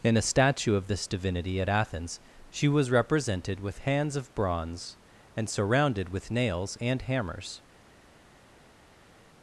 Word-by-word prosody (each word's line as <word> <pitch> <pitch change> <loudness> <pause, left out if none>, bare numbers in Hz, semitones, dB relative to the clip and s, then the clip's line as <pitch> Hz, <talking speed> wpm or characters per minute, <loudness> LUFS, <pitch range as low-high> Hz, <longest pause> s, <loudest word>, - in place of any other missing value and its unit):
In 115 -1 +5
a - - +5
statue 130 +1 +4
of 100 -2 0
this 100 -4 -2
divinity 95 -2 -3
at 95 - -1
Athens 100 -5 -1 0.3
she 145 - +1
was 145 -2 +4
represented 115 - +1
with 100 -1 -7
hands 145 +1 0
of 140 -1 -6
bronze, 85 -4 -3 0.4
and 110 -1 -2
surrounded 110 - +2
with 95 +2 -7
nails 110 -6 -1
and 125 +1 -1
hammers. 130 -1 -4
110 Hz, 135 wpm, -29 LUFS, 95-130 Hz, 0.4 s, In